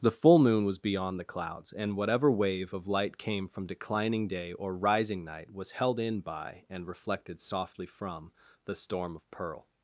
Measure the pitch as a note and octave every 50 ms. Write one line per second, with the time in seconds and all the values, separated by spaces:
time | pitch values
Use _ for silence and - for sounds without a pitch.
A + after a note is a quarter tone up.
0 | - A2+ - - - D#3+ F3 D#3+ C#3 A#2+ A2+ G#2+ G2+ G2+ F#2+ E2 - G#2+ G2 F#2+
1 | F#2+ F#2 F#2 F2+ F2 - - F2+ E2+ - - - - - - - G#2+ G#2 G2+ G2
2 | G2+ G#2+ A2+ B2 C#3+ D3 A#2+ G2+ G2+ G2 F#2+ F#2 F#2+ - - F#2+ F2+ G2 G2 G2
3 | G2+ G2 - - - A2+ G#2 G2 F#2+ F#2 _ F#2+ F#2+ F2 F#2 _ - - G#2+ G#2
4 | G#2+ A2+ A2+ A2 A2 F#2+ F#2+ F2+ F2 F2 F2 - G2 F#2+ F#2 F2+ F#2+ G2+ G#2 A2
5 | A2 G#2+ G#2 F#2 E2+ D#2+ D#2 D#2 E2 - G2+ G2 F#2+ - - - C3 B2+ B2 A#2
6 | A2+ A2+ A2+ G2+ F2 E2 D#2+ D#2 D2+ B1+ - - _ _ F#2+ F2+ F2 E2+ F2 -
7 | - G#2+ G2 F#2+ _ - F2 - - - G#2 F#2+ F2+ - - - F#2 - - -
8 | G#2 F#2+ E2+ D#2+ D#2 E2 _ _ _ - _ _ _ - G2 - - - G2+ F2+
9 | F2+ F2 E2 D#2 _ _ - - F#2+ E2+ D2+ A#1+ _ _ _ _